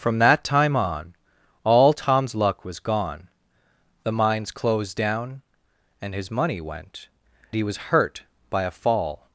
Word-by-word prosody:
From 115 -1 0
that 120 +6 +6
time 145 0 +3
on, 85 -7 -3 0.5
all 125 +6 +7
Tom's 135 -3 +1
luck 100 -4 -1
was 90 -1 -9
gone. 90 -6 -4 0.8
The 110 - -2
mines 110 -1 0
closed 105 -5 -2
down, 115 +5 -3 0.6
and 100 -1 -8
his 100 0 -7
money 110 -6 -2
went, 80 +4 -13 0.5
he 110 - 0
was 105 -2 -6
hurt - - +2 0.3
by 95 - 0
a 90 -1 -3
fall. 105 - -2
110 Hz, 150 wpm, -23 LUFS, 95-115 Hz, 0.8 s, all